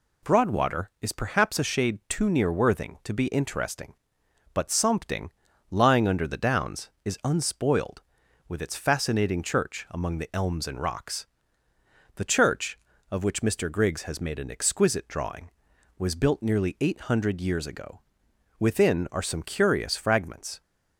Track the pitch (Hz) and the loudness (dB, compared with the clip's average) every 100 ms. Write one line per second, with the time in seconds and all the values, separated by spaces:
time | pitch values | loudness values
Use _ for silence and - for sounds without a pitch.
0 | _ _ - 208 233 90 69 76 98 _ | _ _ 2 4 4 0 0 -2 -8 _
1 | 107 - 101 - 214 - 143 - 123 104 | -8 -6 -2 2 2 0 -2 0 0 -2
2 | _ - 214 160 92 85 123 98 - - | _ -2 2 4 2 4 4 2 -4 -10
3 | - 104 131 139 139 - 60 - - - | -6 -2 0 0 -2 -4 -6 -8 -14 -18
4 | _ _ _ _ _ - - - 226 220 | _ _ _ _ _ -4 0 0 2 0
5 | - 58 52 _ _ _ _ 92 123 127 | -2 -8 -8 _ _ _ _ 4 6 6
6 | 104 92 80 71 117 123 57 - - _ | 4 2 0 -2 0 0 -2 -10 -14 _
7 | 107 95 135 165 - - 131 120 - - | -8 -4 -2 0 -2 -2 0 0 0 -12
8 | _ _ _ _ _ 85 80 - - 139 | _ _ _ _ _ -8 -8 -4 0 0
9 | - 110 101 90 82 117 - - - 90 | 2 0 2 0 0 -2 -2 -10 -10 -6
10 | 87 82 80 92 95 85 76 64 80 57 | -4 -4 -4 -2 -2 -2 -4 -4 -6 -6
11 | - - - _ _ _ _ _ _ _ | -10 -12 -12 _ _ _ _ _ _ _
12 | _ - - - 220 - - - _ _ | _ -8 -2 4 4 2 -8 -10 _ _
13 | _ 98 98 - 110 - 87 98 107 80 | _ -2 -2 0 -2 -2 -4 0 0 0
14 | - 76 82 71 67 - - - 196 - | -8 -6 -6 -6 -8 -4 -4 2 2 2
15 | - 78 60 - 87 _ _ _ _ _ | -6 -6 -6 -8 -18 _ _ _ _ _
16 | 92 85 139 - 113 107 92 - 156 - | -4 2 2 2 0 2 0 0 -2 -2
17 | - 113 104 92 92 87 71 - - - | 0 2 2 0 0 -2 -4 -12 -16 -18
18 | _ _ _ _ _ _ 110 - 196 87 | _ _ _ _ _ _ 0 4 4 4
19 | 87 90 - 82 - - 202 101 55 - | 0 -4 -4 -6 -6 0 2 2 -2 -2
20 | 107 110 90 55 - - _ _ _ | 2 2 0 -12 -14 -14 _ _ _